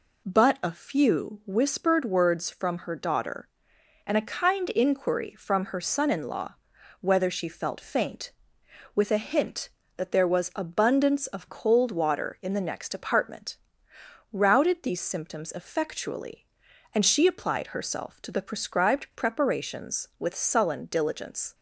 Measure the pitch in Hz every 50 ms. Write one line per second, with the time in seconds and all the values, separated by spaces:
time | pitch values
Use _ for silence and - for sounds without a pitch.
0 | _ _ _ _ _ 196 180 220 226 254 262 - - 170 165 - - - - 277
1 | 294 247 170 143 - - 214 202 _ - 190 214 277 285 - - - 330 330 330
2 | 277 220 185 185 180 175 170 165 - - - _ - 180 170 175 - - 165 151
3 | - 175 151 127 - - - - - _ _ _ _ _ _ _ _ _ _ _
4 | _ - 208 220 220 - - - 349 359 392 392 370 - - 220 247 285 277 -
5 | - - 156 - - - - - - - 196 190 190 - - 180 - - - -
6 | 294 302 214 160 139 - - - 85 - - _ _ _ _ _ - - - _
7 | - 185 190 190 185 180 - - - 160 - - 165 147 - - - - - 262
8 | 196 147 - - - - _ _ _ _ _ _ _ _ - - - - _ 208
9 | 208 - 214 208 220 - - 320 214 - - - - - _ _ _ _ _ -
10 | 185 _ - 190 185 175 180 180 175 - _ - 185 165 170 - 214 233 269 277
11 | 285 277 285 277 - - - 185 - _ - - - 214 226 240 254 233 208 165
12 | 160 151 147 - - - - _ - 185 196 202 190 165 107 - - - - 190
13 | - - 240 220 - - - - - - - _ _ _ _ _ _ _ - -
14 | - - - - _ _ - 190 202 196 202 254 311 359 359 339 - 247 180 170
15 | - - - 185 180 _ - 151 160 - - 180 - - - 320 311 320 - -
16 | - - - - - - - _ _ _ _ _ _ _ _ _ _ _ _ 220
17 | 202 - - - 311 370 - - - 170 143 - - - - - - - - -
18 | - - - _ - - 175 196 196 - 220 - - - - 180 180 202 262 285
19 | - _ _ - - 226 220 - 294 240 165 135 - - - - - - - -
20 | - _ _ _ 156 170 - - - - - 233 208 170 143 127 - - - 165
21 | 151 156 - - - - - - - - _ _